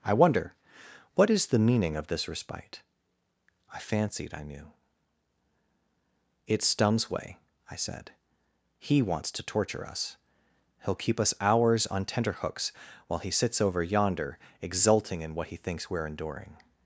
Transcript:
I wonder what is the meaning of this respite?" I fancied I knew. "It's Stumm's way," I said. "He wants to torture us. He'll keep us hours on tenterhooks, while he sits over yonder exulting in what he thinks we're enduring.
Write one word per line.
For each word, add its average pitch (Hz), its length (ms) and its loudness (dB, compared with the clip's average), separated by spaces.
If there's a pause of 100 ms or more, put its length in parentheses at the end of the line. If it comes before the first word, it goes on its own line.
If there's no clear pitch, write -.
I 101 100 2
wonder 117 420 4 (580)
what 208 160 6
is 214 180 2
the 120 120 4
meaning 110 360 4
of 78 120 -6
this - 200 -4
respite?" - 540 -12 (920)
I - 60 -12
fancied 104 540 -2
I 78 100 -12
knew. 73 300 -14 (1700)
"It's 107 180 0
Stumm's 110 440 2
way," - 280 -8 (320)
I - 60 -14
said. - 360 -10 (680)
"He 143 220 2
wants 87 300 -2
to - 120 -10
torture - 420 -4
us. - 320 -10 (680)
He'll 95 120 -2
keep - 240 -2
us 104 200 0
hours 113 480 4
on 95 180 -2
tenterhooks, - 680 -4 (360)
while 85 120 -4
he 98 100 -8
sits - 320 -2
over 90 220 0
yonder 87 560 0 (220)
exulting 95 600 2
in 80 140 -8
what 80 120 -4
he - 80 -12
thinks - 340 -8
we're 82 180 -4
enduring. 78 500 -10 (280)